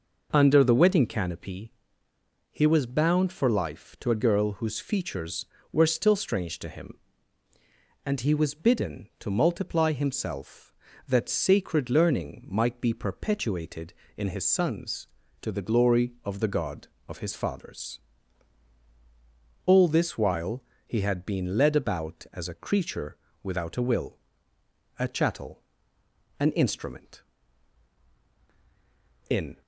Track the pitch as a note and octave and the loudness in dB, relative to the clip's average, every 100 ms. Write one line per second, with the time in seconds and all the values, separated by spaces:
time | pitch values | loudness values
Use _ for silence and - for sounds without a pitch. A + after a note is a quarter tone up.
0 | _ _ _ D3 C#3+ C#3+ B2+ A#2+ F3 F3+ | _ _ _ 4 6 8 6 6 4 4
1 | B2 A2+ F2+ E2+ - F#2 A2+ _ _ _ | 2 0 -2 -4 -8 -10 -10 _ _ _
2 | _ _ _ _ _ - D3+ D#3+ B2 B2+ | _ _ _ _ _ 0 2 4 2 0
3 | D#3+ F3+ F#3 - B2+ G#2 E2 D2+ - - | 2 2 0 0 0 2 0 -6 -18 -6
4 | B2+ A2 A#2 G2+ G#2+ G2+ A2+ - - G3+ | -2 2 4 2 2 -2 -6 -6 -4 -2
5 | - F#2 E2 - - _ _ - D#3+ - | -2 -6 -6 -10 -12 _ _ 2 2 2
6 | G#3+ G3+ - G#2 E2+ - D#2+ D2+ D2+ - | 0 0 -2 -4 -4 -8 -10 -10 -14 -16
7 | _ _ _ _ _ _ _ _ _ _ | _ _ _ _ _ _ _ _ _ _
8 | C#3+ C#3 B2+ D3+ D3+ - A3+ B3 F2 D2 | -6 -2 0 2 0 2 2 2 -2 -6
9 | G2+ _ A2 G2+ D#3 F3 F3+ E3 D#3+ C3 | -16 _ -4 2 2 0 -4 0 0 0
10 | C#3 - F2+ C#2+ - - - _ - - | -2 -2 -6 -6 -10 -20 -20 _ -20 -20
11 | - B2+ - - - G3 - D#3 B2 C3+ | 0 0 0 -2 4 2 4 -2 2 2
12 | E3+ A2+ D2 - - G2 A#2+ - A#2+ A2+ | 4 0 -4 -12 -4 0 0 0 -2 0
13 | G2+ - - G#3 A#2+ F2+ E2 - E2 _ | -4 -4 -4 -2 -2 -4 -6 -10 -12 _
14 | - - G2+ F#2 - - E3+ A2+ - - | -20 -6 -4 -2 -2 0 -2 -4 -8 -12
15 | - _ _ _ A2+ G2 F#2 A#2 B2 A#2+ | -12 _ _ _ -6 -4 0 2 4 4
16 | B2 - - G2 G#2+ G2 D2+ D2+ - _ | 0 -4 -8 -4 -2 -2 -4 -8 -14 _
17 | - F#2 G#2 - F#2 C2+ - - - - | -14 -8 -8 -4 -6 -6 -14 -14 -14 -14
18 | _ _ _ _ _ _ _ _ _ _ | _ _ _ _ _ _ _ _ _ _
19 | _ _ _ _ _ _ - F#3+ F3 D#3 | _ _ _ _ _ _ 4 6 6 4
20 | F3 - G#2 E2+ F2 B2 _ _ _ A2 | 0 0 0 0 -2 -6 _ _ _ -2
21 | G2 F#2 F#2+ F#2+ F2+ G2+ D3+ D3 B2+ F2 | 0 -2 -2 -2 -2 2 2 2 0 -4
22 | D#2+ - - - E2+ - - G3+ F3 - | -4 -10 -14 -10 -10 -10 -2 -2 -2 -6
23 | D2 - _ _ F#2+ F2+ E2+ - B2 G#2+ | -8 -10 _ _ -6 -4 -4 -4 0 0
24 | - _ _ _ _ _ _ _ _ - | -2 _ _ _ _ _ _ _ _ -6
25 | B2+ - C#3 - C2+ - _ _ _ _ | -6 -2 -2 -2 -14 -14 _ _ _ _
26 | _ _ _ _ D3 - B2+ - C#2 B1+ | _ _ _ _ 0 2 0 -2 -10 -12
27 | - - _ _ _ _ _ _ _ _ | -18 -20 _ _ _ _ _ _ _ _
28 | _ _ _ _ _ _ _ _ _ _ | _ _ _ _ _ _ _ _ _ _
29 | _ _ _ A2+ D2+ - | _ _ _ -2 -2 -10